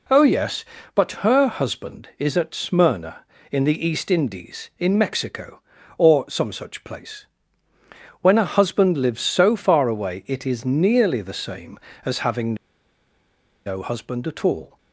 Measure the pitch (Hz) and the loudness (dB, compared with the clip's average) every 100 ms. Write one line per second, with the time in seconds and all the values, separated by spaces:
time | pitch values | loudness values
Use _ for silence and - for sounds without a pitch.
0 | _ 269 294 120 98 - - - - - | _ 6 6 4 -2 -6 -12 -20 -2 0
1 | 180 - 202 269 269 - 123 - 92 - | 0 0 2 4 2 0 -4 -4 -10 -12
2 | - _ 147 175 165 - - 175 170 95 | -20 _ -2 -2 -4 -8 -2 4 4 2
3 | 80 - _ _ _ 139 139 156 165 156 | -8 -14 _ _ _ 0 0 0 -2 -4
4 | - 175 131 98 - - - _ 180 202 | 0 0 0 -4 -14 -18 -18 _ 0 2
5 | 208 - 104 - 78 - _ _ - - | 0 -2 -8 -10 -14 -18 _ _ -20 4
6 | 165 147 - - 117 - 92 - - - | 6 6 2 -4 -4 -4 -12 -14 -14 -14
7 | - - _ _ _ _ _ _ _ - | -14 -18 _ _ _ _ _ _ _ -20
8 | - _ 180 214 175 - 196 - 190 156 | -20 _ 4 4 2 2 2 2 2 2
9 | 127 113 - - 190 233 - 160 127 107 | 0 -2 -4 2 2 2 2 2 2 -2
10 | 98 92 - 135 135 120 127 143 190 247 | -6 -8 -6 -6 -4 -4 -2 0 2 2
11 | 208 123 92 - - 85 85 101 - - | 2 0 -6 -10 -10 -12 -14 -20 -20 -10
12 | - 123 123 113 113 110 _ _ _ _ | -6 -2 -2 -2 -4 -6 _ _ _ _
13 | _ _ _ _ _ _ 101 95 - 120 | _ _ _ _ _ _ -10 -8 -6 -8
14 | - 123 139 - 185 85 69 _ _ | -6 -6 -6 -2 -2 -2 -8 _ _